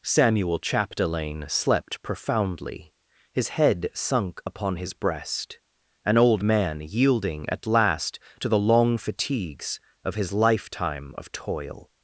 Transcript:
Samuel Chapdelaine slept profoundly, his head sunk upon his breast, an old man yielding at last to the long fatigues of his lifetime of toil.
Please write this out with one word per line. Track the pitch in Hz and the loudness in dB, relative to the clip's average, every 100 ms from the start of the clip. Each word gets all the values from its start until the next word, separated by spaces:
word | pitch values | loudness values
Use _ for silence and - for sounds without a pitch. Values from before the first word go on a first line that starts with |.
Samuel | - 151 123 110 90 82 | 0 4 4 4 2 -2
Chapdelaine | - 120 101 - 90 82 76 76 73 | 0 -2 -2 0 0 0 -4 -6 -6
slept | - - 101 - - | -4 2 0 0 -12
profoundly, | - 95 - 117 98 85 - - 82 _ _ _ _ | -8 -6 -2 0 0 -2 -8 -10 -16 _ _ _ _
his | - 117 | -4 -4
head | - 147 87 87 | 2 2 2 -2
sunk | - - 131 95 - - | -6 -2 0 -2 -6 -10
upon | - 101 87 | -4 -4 -2
his | 90 | -6
breast, | - 98 78 - - - - _ _ _ _ | -2 -2 -2 -8 -8 -10 -16 _ _ _ _
an | 101 113 | 2 6
old | 120 107 | 6 4
man | 104 110 90 76 | 2 2 0 -4
yielding | 78 107 135 120 98 76 76 | -6 0 2 2 0 -4 -6
at | - 113 | -6 0
last | 113 104 78 - - - _ | 2 2 0 -6 -12 -20 _
to | 117 | 0
the | 107 | 2
long | 104 117 120 117 | 6 6 4 2
fatigues | - 104 - 131 85 71 - - _ _ | -2 -6 -4 -2 -4 -8 -12 -12 _ _
of | - | -6
his | 104 90 | -4 -2
lifetime | 101 113 113 - - 85 73 71 - | 2 4 2 -2 -6 -6 -6 -10 -14
of | - | -14
toil. | - - 80 71 - - _ | -12 -6 -6 -6 -12 -16 _